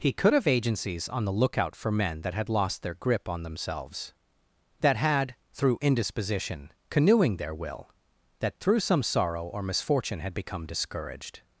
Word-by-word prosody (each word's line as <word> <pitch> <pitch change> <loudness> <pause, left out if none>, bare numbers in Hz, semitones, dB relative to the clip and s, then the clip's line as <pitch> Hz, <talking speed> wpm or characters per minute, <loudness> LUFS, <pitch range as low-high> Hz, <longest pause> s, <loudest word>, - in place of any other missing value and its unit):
He - - +3
could - - +5
have 290 - +4
agencies 110 - +1
on 120 -3 -2
the 100 +1 -1
lookout 130 +2 +2
for 110 - -3
men 95 -7 0
that - - -4
had 110 +2 -3
lost 100 -4 0
their 85 - -5
grip 120 +1 -1
on 85 -1 -4
themselves; 80 -1 -7 0.6
that - - +5
had 140 -4 +2 0.2
through 130 -4 +2
indisposition 105 - -1 0.2
canoeing 165 - +5
their 80 -1 -5
will; 80 -1 -9 0.5
that - - -3
through 210 +5 +4
some 180 -8 +3
sorrow 85 -5 0
or 85 +4 -6
misfortune 100 - 0
had 95 -1 -5
become 95 -4 -6
discouraged. - - -6
105 Hz, 165 wpm, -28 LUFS, 85-130 Hz, 0.6 s, could